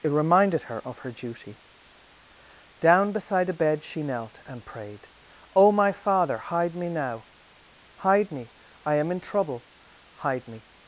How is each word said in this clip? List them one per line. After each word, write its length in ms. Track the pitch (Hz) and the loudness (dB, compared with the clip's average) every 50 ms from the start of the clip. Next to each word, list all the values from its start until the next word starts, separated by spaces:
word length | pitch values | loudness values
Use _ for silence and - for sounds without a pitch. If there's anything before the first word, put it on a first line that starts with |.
| - | 0
It 80 | 151 | 2
reminded 520 | 143 151 156 160 175 185 202 196 170 147 - | 2 2 4 6 6 6 6 4 2 -2 -4
her 220 | - 117 110 - | -4 -8 -8 -8
of 140 | 127 120 - | -10 -12 -8
her 120 | - 131 | -10 -10
duty. 500 | 117 - - 120 117 - - - 107 - - - - - - - - - - - - - - - - - - - - - - - - - | -8 -8 -10 -10 -10 -10 -14 -16 -16 -18 -20 -20 -20 -20 -20 -20 -20 -20 -20 -20 -20 -20 -20 -20 -20 -20 -20 -20 -20 -20 -20 -20 -12 2
Down 320 | - 160 175 185 202 208 | 4 6 6 6 4 0
beside 380 | 202 214 - - 202 185 185 180 | -2 -4 -4 -2 0 0 0 -2
a 40 | 175 | -2
bed 300 | 165 160 151 156 151 - | 0 0 0 0 -2 -4
she 180 | - - 165 | -10 -8 -6
knelt, 380 | 151 143 127 117 113 110 - - - | -6 -4 -4 -6 -6 -10 -14 -20 -16
and 200 | - 135 120 - | -14 -14 -14 -14
prayed: 440 | - - 117 107 104 104 104 - - - - - - - - - - - | -14 -12 -12 -12 -12 -14 -16 -20 -20 -20 -20 -20 -20 -20 -20 -20 0 4
"O 160 | 190 196 208 | 6 6 6
my 200 | 208 208 202 202 | 6 4 2 2
Father, 460 | 190 - - 208 196 190 175 143 120 107 | 0 -2 0 2 2 2 2 0 -2 -6
hide 360 | - - 170 170 175 175 165 | -4 -4 -2 -2 -2 -2 -2
me 140 | 175 175 175 | -4 -6 -4
now; 360 | 170 156 139 127 117 113 - - - - - - - - - - - - - - - | -4 -4 -4 -4 -6 -8 -12 -18 -20 -20 -20 -20 -20 -20 -20 -20 -20 -20 -20 -20 -20
hide 360 | - - 190 196 202 208 202 | -4 2 2 4 4 2 -2
me! 200 | 160 135 117 - - - - - - - - | -6 -10 -10 -12 -18 -20 -20 -20 -20 -8 -2
I 100 | 151 151 | 0 0
am 160 | 147 151 165 | 0 0 0
in 100 | 180 180 | -2 -4
trouble; 460 | - - - 202 190 156 131 117 - - - - - - - - - - - | -6 -2 -2 -2 -2 -2 -6 -10 -10 -18 -20 -20 -20 -20 -20 -20 -20 -20 -16
hide 340 | - - 143 131 127 - 123 | -6 -4 -2 -2 -2 -6 -10
me!" 200 | 113 110 - - - - - | -16 -16 -18 -20 -20 -20 -20